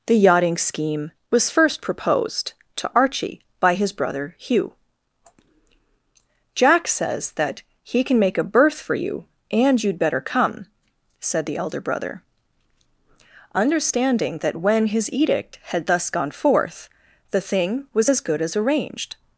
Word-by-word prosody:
The 230 - +5
yachting 175 -4 +5
scheme 155 -2 -2 0.2
was 235 -1 +3
first 320 -2 +4
proposed 460 -3 -2 0.2
to - - -3
Archie 265 +3 +1 0.2
by 180 -1 +5
his 200 +1 -1
brother 145 -3 -5
Hugh. 315 +9 -1 1.8
"Jack 330 +7 +5
says - - -2
that - - -3 0.2
he 245 +1 0
can 255 -1 +2
make 195 -4 +2
a - - +2
berth 280 +10 +4
for - - -3
you, - - -6 0.2
and 250 +1 +4
you'd 200 -5 -2
better 150 -5 +1
come," 225 - -1 0.5
said - - -2
the - - -5
elder - - -5
brother, - - -6 1.3
understanding 265 - +1
that 155 +2 -3
when 220 +3 +3
his 220 0 -1
edict 295 +5 -1
had 170 -3 -4
thus 175 -1 +1
gone 140 +1 -3
forth, 290 - 0 0.4
the 195 - 0
thing 195 +7 -2
was 225 +4 +3
as 275 -2 +4
good 155 -1 -2
as 160 0 -3
arranged. 265 +8 -2
220 Hz, 140 wpm, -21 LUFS, 175-260 Hz, 1.8 s, The